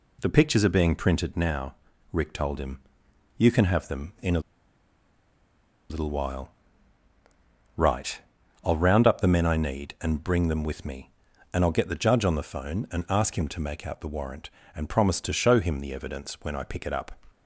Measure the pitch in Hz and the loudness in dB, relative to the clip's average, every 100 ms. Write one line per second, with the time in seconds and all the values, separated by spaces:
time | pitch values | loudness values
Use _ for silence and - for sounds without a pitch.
0 | _ _ 95 139 156 107 101 92 85 80 | _ _ 2 4 4 4 4 4 4 2
1 | 101 82 85 87 85 71 67 - _ _ | 2 0 -2 -2 -2 -2 -8 -14 _ _
2 | _ 85 76 - 71 71 67 67 _ _ | _ -4 -4 -4 -6 -4 -8 -10 _ _
3 | _ _ _ - 117 120 92 87 - 67 | _ _ _ 4 4 6 4 2 -2 -8
4 | 78 _ 92 87 - _ _ _ _ _ | -8 _ -2 -2 -4 _ _ _ _ _
5 | _ _ _ _ _ _ _ _ _ 78 | _ _ _ _ _ _ _ _ _ -6
6 | 78 71 69 65 65 _ _ _ _ _ | -4 -2 -4 -6 -12 _ _ _ _ _
7 | _ _ _ _ _ _ _ - 78 64 | _ _ _ _ _ _ _ 2 2 2
8 | - - _ _ _ _ 90 82 87 104 | -8 -12 _ _ _ _ -2 2 6 6
9 | 117 - 92 87 85 80 76 67 69 - | 6 4 4 4 4 2 -2 -6 -12 -6
10 | 80 78 80 87 85 80 76 73 76 67 | -4 -4 0 0 2 0 -4 -6 -10 -12
11 | - _ _ _ _ 90 87 82 90 87 | -16 _ _ _ _ 0 2 2 -2 -2
12 | 113 120 98 78 - 73 71 87 - 87 | 2 2 2 0 -4 -8 -6 -6 -4 -6
13 | - 98 110 - 76 - 73 73 - - | -2 0 0 -2 -6 -4 -6 -6 -10 -10
14 | 80 73 67 71 - _ - - 78 - | -8 -8 -8 -10 -18 _ -16 -10 -2 2
15 | 101 87 - 82 120 120 85 71 69 67 | 2 0 -4 0 4 4 2 -4 -6 -8
16 | 65 69 71 - 76 71 - - 73 67 | -8 -10 -12 -12 -8 -8 -8 -8 -6 -6
17 | - - - _ | -8 -16 -20 _